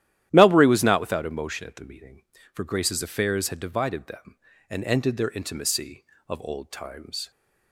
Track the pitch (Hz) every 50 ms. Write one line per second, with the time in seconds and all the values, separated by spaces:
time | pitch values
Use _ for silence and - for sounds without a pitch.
0 | _ _ _ _ _ _ - 165 202 196 175 165 147 131 123 110 117 113 101 82
1 | 90 - 95 82 78 80 78 78 76 76 - - - - _ - - 65 69 -
2 | - 65 65 - _ _ _ - - _ _ - 92 82 - 95 87 - 95 80
3 | 87 - - - 104 101 98 98 95 - - 80 95 90 85 113 127 131 92 76
4 | 65 - - - _ - _ _ _ _ _ _ _ _ 95 95 104 113 117 131
5 | 123 131 120 113 117 110 - 101 95 - 87 76 71 - - - 73 69 - -
6 | _ _ _ _ _ - 87 80 - 73 73 69 69 _ - - 69 65 67 73
7 | - - - - - - _ _ _ _ _ _ _ _